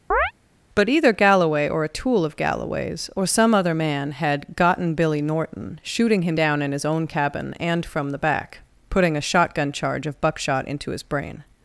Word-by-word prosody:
But 205 Hz, +2 st, +4 dB
either 280 Hz, -3 st, +5 dB
Galloway 175 Hz, -7 st, +4 dB
or 155 Hz, -, -1 dB
a -, -, -3 dB
tool 225 Hz, 0 st, 0 dB
of 155 Hz, 0 st, -5 dB
Galloway's -, -, -4 dB
or 190 Hz, -1 st, -1 dB
some 225 Hz, +5 st, +5 dB
other 180 Hz, -5 st, +3 dB
man 150 Hz, -2 st, -2 dB
had 145 Hz, -1 st, -2 dB
"gotten" 175 Hz, -2 st, +2 dB
Billy 155 Hz, -2 st, +1 dB
Norton, 155 Hz, +1 st, -5 dB
shooting 220 Hz, -5 st, +1 dB
him 170 Hz, -2 st, -1 dB
down 150 Hz, -2 st, +2 dB
in 140 Hz, -, -2 dB
his 140 Hz, +1 st, -4 dB
own 160 Hz, +1 st, -1 dB
cabin 145 Hz, -1 st, -3 dB
and 170 Hz, 0 st, -1 dB
from 140 Hz, -3 st, -5 dB
the 140 Hz, -, -6 dB
back, 155 Hz, -2 st, -2 dB, 0.3 s
putting 180 Hz, -6 st, +2 dB
a -, -, -1 dB
shotgun 155 Hz, -3 st, +1 dB
charge 140 Hz, 0 st, -4 dB
of 145 Hz, -4 st, -8 dB
buckshot 150 Hz, -4 st, -1 dB
into 145 Hz, +1 st, -7 dB
his -, -, -7 dB
brain. -, -, -6 dB
160 Hz, 185 wpm, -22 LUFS, 145-180 Hz, 0.3 s, either